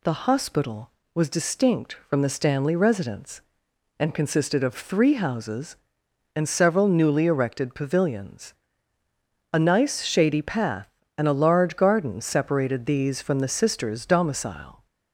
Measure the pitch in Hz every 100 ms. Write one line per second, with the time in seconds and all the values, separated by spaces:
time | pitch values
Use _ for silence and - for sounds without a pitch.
0 | - 156 - 269 - 151 131 107 113 _
1 | _ 170 151 170 - - 254 160 - -
2 | _ 143 139 - 156 139 143 170 214 202
3 | 117 101 - - _ _ _ _ _ _
4 | 156 - 147 156 139 147 127 - - 185
5 | 262 277 160 120 113 110 160 - _ _
6 | _ _ _ 151 156 - 175 175 202 165
7 | 156 147 170 147 120 - 127 - 143 180
8 | 185 107 98 - - _ _ _ _ _
9 | _ _ _ _ _ 160 160 196 285 -
10 | - - 156 151 - 220 190 98 - _
11 | _ - 151 139 156 175 180 - 190 220
12 | 143 95 - 151 - 139 131 131 117 139
13 | 135 131 - 139 135 - 220 - 113 113
14 | - 175 170 131 113 78 67 - _ _
15 | _